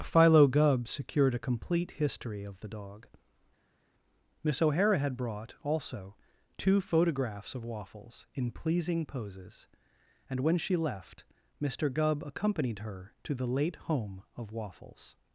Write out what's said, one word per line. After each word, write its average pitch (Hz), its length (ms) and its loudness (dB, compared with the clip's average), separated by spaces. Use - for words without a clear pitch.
Philo 160 440 8
Gubb 135 400 4
secured 135 480 0
a 117 40 -4
complete 170 520 -2
history 113 520 -4
of 98 160 -10
the - 80 -10
dog. 104 400 -10
Miss 151 180 0
O'Hara 170 380 2
had 139 160 -2
brought, 113 480 -6
also, 127 520 -6
two 196 240 4
photographs 135 760 0
of 117 100 -6
Waffles 104 680 -12
in 123 180 -2
pleasing 165 540 -2
poses, 98 600 -10
and 127 120 -4
when 160 160 2
she 175 200 0
left, 123 480 -6
Mister 143 300 0
Gubb 151 340 0
accompanied 139 560 -2
her 98 340 -10
to 143 120 -2
the 123 120 -2
late 143 280 0
home 104 480 -4
of 110 160 -8
Waffles. - 640 -10